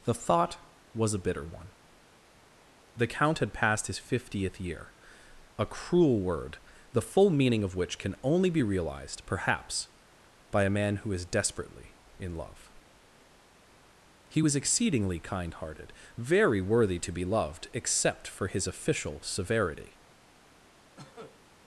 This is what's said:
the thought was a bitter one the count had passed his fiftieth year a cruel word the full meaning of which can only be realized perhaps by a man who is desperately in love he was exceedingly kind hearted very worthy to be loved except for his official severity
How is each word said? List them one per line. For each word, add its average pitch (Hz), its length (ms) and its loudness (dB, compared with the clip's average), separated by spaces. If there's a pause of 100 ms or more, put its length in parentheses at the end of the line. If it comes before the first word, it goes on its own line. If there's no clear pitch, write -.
the 117 120 0
thought 170 420 0 (380)
was 110 180 2
a 101 60 -2
bitter 85 240 -2
one 82 260 -14 (1300)
the 117 100 0
count 151 320 0
had 113 160 -2
passed 107 320 0
his - 140 -6
fiftieth 98 600 -4
year 87 340 -10 (680)
a 110 80 2
cruel 151 540 4
word 78 360 -2 (340)
the 113 120 2
full 196 260 6
meaning 127 340 4
of 92 120 -4
which 90 240 -2
can 98 240 -4
only 180 260 4
be 160 140 2
realized 85 640 -4
perhaps - 640 -2 (640)
by 101 120 4
a 98 60 4
man 104 280 2
who 104 140 -6
is 87 140 -4
desperately - 720 -4 (200)
in 90 160 -6
love - 380 -12 (1600)
he 156 120 2
was 156 160 4
exceedingly 123 640 0
kind 87 360 -6
hearted - 380 -12 (240)
very 139 440 4
worthy 98 380 2
to 87 140 -6
be 90 120 -4
loved 90 480 -2
except - 540 -2
for - 220 -6
his - 180 -2
official - 560 -4
severity 95 720 -2 (1700)